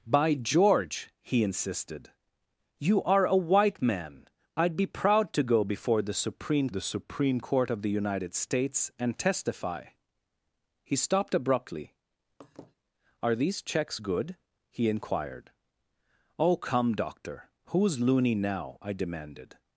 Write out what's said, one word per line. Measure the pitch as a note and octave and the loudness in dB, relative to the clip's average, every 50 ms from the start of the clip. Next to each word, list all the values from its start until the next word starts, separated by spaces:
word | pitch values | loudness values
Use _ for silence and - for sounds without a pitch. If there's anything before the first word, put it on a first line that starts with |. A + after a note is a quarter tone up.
| _ | _
"By | A2+ B2+ C#3+ D3+ E3 D3+ | 2 2 4 4 2 2
George!" | C3+ A#2 - C3+ E3 G3 G#3 F3+ A#2 F#2 - - - - - _ _ | 0 -2 2 4 6 6 6 6 4 2 -2 -8 -12 -12 -14 _ _
he | _ - C3 A#2+ G#2+ | _ 0 2 2 2
insisted. | G2 F#2+ - - G2 F2+ - - - D#2 C#2+ - - _ _ _ _ _ _ _ _ _ _ _ _ _ _ | 2 0 -2 -4 -4 -4 -6 -8 -8 -10 -12 -12 -16 _ _ _ _ _ _ _ _ _ _ _ _ _ _
"You | C#3+ E3 G#3+ G3+ - | 0 2 2 2 4
are | - F#3+ G3 F#3+ | 4 4 4 4
a | - G3 | 4 2
white | F#3+ F3 D#3+ F#3 G3+ G#3 G#3 G#3 - C3 | 2 2 4 4 4 4 2 0 0 0
man. | A#2+ G#2 F2+ E2 D2+ C#2 C2 - _ _ _ _ _ _ | 0 0 0 -6 -10 -12 -18 -20 _ _ _ _ _ _
I'd | D#3 E3+ F3 D#3+ | 0 0 0 2
be | D#3 G3 | 0 -2
proud | - - - - G#3 G#3 G#3+ G#3+ G#3 - | -2 -2 0 2 4 4 4 2 2 0
to | D#3 C3+ | -2 2
go | A#2+ A#2 A2 G#2 | 4 4 4 4
before | G2 G#2 - - B2+ A2+ G#2+ | 2 -2 -4 0 2 2 2
the | G2+ G#2 G2 - - | 2 -2 -4 -2 -4
Supreme | A2+ - _ - - D3+ C#3+ C#3 | -4 -6 _ -4 -2 0 0 0
the | B2+ F#2+ F#2+ - - | 0 -4 -4 -6 -4
Supreme | - G2+ - - - - C#3+ C3+ B2+ A#2+ | -6 -6 -8 -8 -4 0 0 2 2 0
Court | - - C#3 C3 B2+ A#2+ | -2 0 0 0 2 0
of | A#2+ G#2 | -2 -2
the | G2+ G#2 | -2 -2
United | G2+ G#2 G#2 G#2 G2 F#2+ F#2 F2 - | 0 0 -2 -2 -2 -4 -4 -6 -6
States | - - _ - B2+ C3 C#3 - - - - _ | -8 -4 _ 0 0 0 -2 -2 -4 -6 -6 _
and | - B2 A#2+ A2+ | -4 -4 -4 -2
testify" | - - F#3+ F#3 - - A#2+ G#2+ - - F#2 F2 D2 - - _ _ _ _ _ _ _ _ _ _ _ _ _ _ _ _ _ _ _ | 0 -2 -2 -2 0 -4 -6 -6 -4 -6 -6 -6 -8 -12 -16 _ _ _ _ _ _ _ _ _ _ _ _ _ _ _ _ _ _ _
He | _ C#3 | _ -2
stopped | B2+ - - F#3 F#3+ G3+ - - | -2 0 2 2 0 2 2 0
abruptly. | E3 B2+ C3 C3 A#2+ - - E2+ D#2 C#2+ - _ _ _ _ _ _ _ _ _ _ - _ _ - - _ _ _ _ _ _ _ _ _ _ _ | 0 2 2 0 0 0 -6 -10 -10 -10 -12 _ _ _ _ _ _ _ _ _ _ -20 _ _ -20 -20 _ _ _ _ _ _ _ _ _ _ _
"Are | - A#2 A#2 | 0 0 0
these | A2+ C3+ F3+ G3 - | 2 0 -2 -2 -6
checks | - - - D#3 D3+ - - - | -10 -4 -4 -4 -4 -4 -8 -8
good?" | A2 G2+ F2+ F2 B2+ E3 F#3 _ _ _ _ _ _ _ | -4 -2 -2 -2 -2 -4 -10 _ _ _ _ _ _ _
he | _ - A#2 A2 | _ -2 0 0
inquired. | G#2+ G#2+ - - G2 E2 D2+ C#2 B1+ B1 - - _ _ _ _ _ _ _ _ _ _ _ _ _ _ _ _ _ - | 0 -2 -4 -4 -4 -4 -4 -6 -10 -14 -18 -20 _ _ _ _ _ _ _ _ _ _ _ _ _ _ _ _ _ 0
"Oh, | D3+ F3 F3+ | 2 2 2
come, | F3 - - C3 B2 A#2+ A#2+ A2 | 0 -2 0 0 2 2 2 0
doctor, | G2 F2+ D2+ - _ - - C#2+ C2 - _ _ _ _ | 0 -2 -6 -6 _ -12 -12 -12 -12 -14 _ _ _ _
who's | - - F3+ G#3 G3+ D3+ A#2+ | -2 0 2 2 2 0 0
loony | A#2+ B2+ C3 C3 B2+ B2 A2+ | 2 2 4 4 2 2 2
now?" | G#2 G2 G2+ G2 F#2 D2+ C2 - - | 0 0 -2 -2 -4 -6 -10 -12 -10
I | - G2+ G2+ | -8 -8 -4
demanded. | F#2+ F#2+ F2 E2+ D#2+ D2+ D2 C#2+ C#2+ B1+ - - _ _ _ _ | -4 -4 -4 -4 -8 -8 -12 -14 -16 -16 -18 -20 _ _ _ _